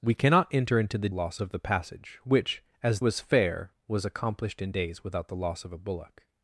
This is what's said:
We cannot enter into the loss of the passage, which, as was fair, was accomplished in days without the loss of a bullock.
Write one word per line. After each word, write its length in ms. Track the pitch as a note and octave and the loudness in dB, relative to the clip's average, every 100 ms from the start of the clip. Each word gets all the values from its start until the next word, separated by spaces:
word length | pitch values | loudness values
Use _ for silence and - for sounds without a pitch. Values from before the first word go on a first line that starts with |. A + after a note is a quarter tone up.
We 120 | A#2 | 2
cannot 360 | A2+ C#3 F3 E3+ | 2 6 6 4
enter 280 | C#3 B2+ A#2 | 0 2 2
into 180 | G#2 G#2+ | 2 0
the 120 | G2+ | -2
loss 280 | F#2 E2+ - | -2 -4 -4
of 120 | G2 | -6
the 80 | F2 | -6
passage, 600 | - F#2+ - - - - | -2 -2 -2 -16 -18 -16
which, 360 | B2+ C3 - - _ _ | 2 2 2 -6 _ _
as 180 | A#2+ G#2+ | 0 2
was 180 | A#2+ - | 2 0
fair, 500 | - C#3 F#2 E2 F2 _ - | 2 4 4 -2 -10 _ -4
was 160 | G#2+ | -4
accomplished 600 | G2 - A2+ G#2 G#2+ - | -4 -4 -4 -2 -8 -6
in 100 | G2 | -4
days 320 | F#2+ E2+ E2+ | -2 -2 -6
without 260 | G2 F2+ E2+ | -6 -6 -6
the 80 | F2+ | -4
loss 280 | F2 E2+ | -4 -6
of 80 | F2+ | -10
a 60 | E2+ | -10
bullock. 480 | G2 F2 - _ _ _ | -6 -6 -8 _ _ _